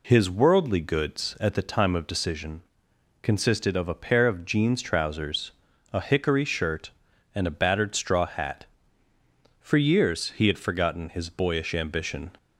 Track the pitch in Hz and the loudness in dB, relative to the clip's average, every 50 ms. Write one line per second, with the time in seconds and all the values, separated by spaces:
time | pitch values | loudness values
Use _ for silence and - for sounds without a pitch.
0 | _ - 127 117 101 92 90 104 131 160 185 196 170 131 98 90 76 - 82 78 | _ 6 6 6 6 4 2 4 4 6 6 4 4 2 0 -2 0 0 -2 0
1 | 76 76 - - - - - - 107 104 - - - - - 117 104 92 90 85 | -2 -2 -4 -8 -8 -8 -6 -2 -2 0 0 -2 -4 -2 0 2 2 2 2 -2
2 | 80 - 92 - - 90 80 78 80 78 78 82 - _ _ _ _ _ _ _ | -4 -4 -6 -4 -4 -4 -4 -6 -8 -10 -12 -12 -14 _ _ _ _ _ _ _
3 | _ _ _ _ - - 107 101 - 123 110 - - 101 92 92 87 87 85 - | _ _ _ _ 0 0 0 2 2 0 0 2 0 -2 -2 0 -2 -4 -6 -8
4 | - - 123 120 123 120 101 87 82 - - 107 107 117 127 123 - - - 82 | -2 2 2 4 4 2 0 -2 -8 -2 0 0 2 2 0 -2 -2 -2 0 0
5 | 78 78 76 78 76 73 76 - - - _ _ _ _ _ _ _ _ - 98 | 0 -2 -4 -6 -6 -6 -6 -6 -8 -10 _ _ _ _ _ _ _ _ -6 -6
6 | - - 143 139 - 151 139 139 147 - - - 90 82 78 73 - - _ _ | 0 0 0 0 2 0 0 0 0 -2 -4 -4 -2 -4 -4 -6 -10 -18 _ _
7 | _ _ _ _ _ _ _ 104 95 85 78 - 87 90 95 104 107 98 - - | _ _ _ _ _ _ _ -4 -2 -2 0 0 0 2 2 0 0 -2 -4 -8
8 | - - 92 87 87 - - - 76 69 - - - _ _ _ _ _ _ _ | -2 0 0 0 0 0 -4 -6 -6 -6 -8 -12 -16 _ _ _ _ _ _ _
9 | _ _ _ _ _ _ _ _ _ _ _ _ _ - - 147 143 147 170 208 | _ _ _ _ _ _ _ _ _ _ _ _ _ 0 2 2 4 4 4 4
10 | 170 95 82 - - - - - 110 104 87 - - - 90 87 87 82 78 85 | 4 2 0 -2 -6 -10 0 2 2 2 2 2 -4 -4 -2 0 0 0 0 -4
11 | 82 80 - 87 85 82 _ - 92 87 82 80 78 - - 82 80 78 80 85 | -10 -8 -6 -8 -8 -8 _ -2 -2 0 0 -2 -4 -4 -4 -4 -4 -4 -4 -6
12 | 80 - - 71 71 - - _ _ _ _ | -6 -6 -8 -8 -10 -12 -16 _ _ _ _